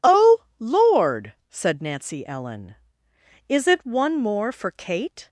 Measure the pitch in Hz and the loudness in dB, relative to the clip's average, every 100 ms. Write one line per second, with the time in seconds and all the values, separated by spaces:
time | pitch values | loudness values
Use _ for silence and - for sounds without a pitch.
0 | 254 392 453 453 _ _ 226 349 466 349 | 6 6 6 4 _ _ -4 2 4 4
1 | 156 117 104 _ _ - 185 147 151 143 | 2 -2 -10 _ _ -6 -4 -4 -8 -8
2 | - 147 139 135 123 107 95 107 _ _ | -10 -12 -10 -10 -10 -12 -16 -20 _ _
3 | _ _ _ _ _ 277 269 359 247 247 | _ _ _ _ _ 0 2 0 0 -2
4 | 285 320 220 202 226 - 190 - - 175 | -2 -2 -2 -4 -6 -6 -10 -10 -6 -6
5 | 311 - - | -6 -12 -20